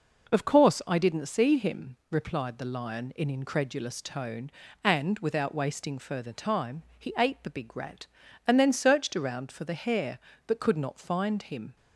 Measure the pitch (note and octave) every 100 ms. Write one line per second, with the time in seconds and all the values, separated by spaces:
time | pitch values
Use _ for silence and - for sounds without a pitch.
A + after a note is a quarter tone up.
0 | _ _ _ G#3 - D4 C4 - - E3+
1 | F3+ D#3+ C#3 - B3+ D4 G3+ - C#3 B2+
2 | _ D#3+ - D#3+ B2+ A#2 B2+ B2+ A#2+ A2+
3 | B2+ - D3 C3+ C3+ D#3 C3+ C#3+ A#2+ -
4 | - C#3+ A#2+ A2+ C3+ - - - G#3 D#3
5 | D#3 G#3 D#3 D3+ C#3 D#3 C#3+ - D#3 C3+
6 | - C3+ A#2 A2 G#3+ G#3+ A#2+ D3+ - _
7 | - G#4+ B3+ C4+ D#3+ D3 A2+ B2+ C3+ -
8 | - _ - - - B3+ C#4 C4 C4 C#4+
9 | - F3 C3+ B2 C3 - D#3 E3+ A#3+ A3+
10 | C3 - - - - A3+ - D#3 C3+ -
11 | - F3+ G3+ G#3 - C3+ G#2+ - _